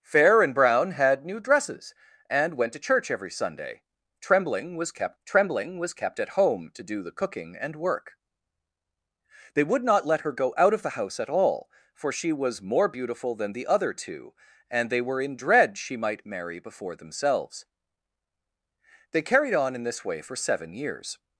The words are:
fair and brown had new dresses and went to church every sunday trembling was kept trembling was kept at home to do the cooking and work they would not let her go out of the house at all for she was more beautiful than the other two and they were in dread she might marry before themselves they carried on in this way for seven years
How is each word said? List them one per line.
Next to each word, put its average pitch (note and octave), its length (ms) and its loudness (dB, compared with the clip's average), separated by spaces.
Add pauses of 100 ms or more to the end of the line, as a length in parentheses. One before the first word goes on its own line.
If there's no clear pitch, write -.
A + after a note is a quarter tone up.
fair F#3 400 6
and D3 120 2
brown C3 380 4
had C#3 340 2
new G3 140 -8
dresses C4 540 -2 (360)
and D3+ 280 0
went A#2 160 0
to - 60 -12
church C4 320 0
every G2 200 -6
sunday D2 520 -8 (360)
trembling E3+ 560 2
was E3 160 -4
kept - 320 -6
trembling F3 540 0
was E3+ 160 -4
kept - 280 -6
at G#2 180 -4
home A#2+ 360 2
to - 100 -16
do G2+ 200 -6
the E2+ 80 -8
cooking F2 480 -8
and D3+ 160 -8
work D#3 420 -4 (1400)
they D3 80 4
would A#3 200 2
not G#3 240 2
let D#3 140 2
her D3+ 100 -4
go C3 260 -2
out F#3 160 6
of G3 100 -4
the C#3+ 80 -4
house G2+ 280 -6
at A2+ 100 -4
all D#3 400 2 (240)
for C#3 200 -4
she E3+ 180 -2
was C3 300 -2
more B2 260 0
beautiful B2 480 -6
than G#2 180 -4
the B2 140 -8
other F#3 260 2
two - 420 -12 (340)
and A#2+ 200 -2
they B2 120 0
were C3 200 -2
in C#3 140 -4
dread C#3 420 4
she - 200 -8
might G#2+ 280 -4
marry F2 340 -8
before F#2 360 -12
themselves E2+ 680 -4 (1500)
they D#3+ 100 2
carried B3+ 320 2
on C3+ 220 2
in A#2+ 80 -6
this A#2+ 220 -4
way E2+ 160 -2
for - 160 -12
seven E2 360 -2
years G2+ 460 -10 (220)